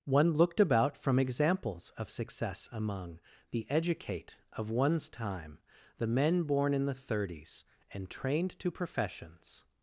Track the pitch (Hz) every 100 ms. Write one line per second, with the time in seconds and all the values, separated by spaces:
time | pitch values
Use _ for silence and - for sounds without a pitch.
0 | - 135 165 151 175 - 185 117 135 -
1 | - 127 127 123 147 185 110 85 - -
2 | 107 - 117 - 104 92 - 110 107 98
3 | 90 82 _ - _ 117 - 147 170 165
4 | - 90 - - _ - 110 113 143 165
5 | - - 110 92 78 76 _ - - _
6 | 113 120 151 175 151 143 143 139 139 127
7 | - 107 98 80 73 - - _ _ 98
8 | 95 - 131 151 180 - 175 - 175 -
9 | 110 - 80 85 - - _ _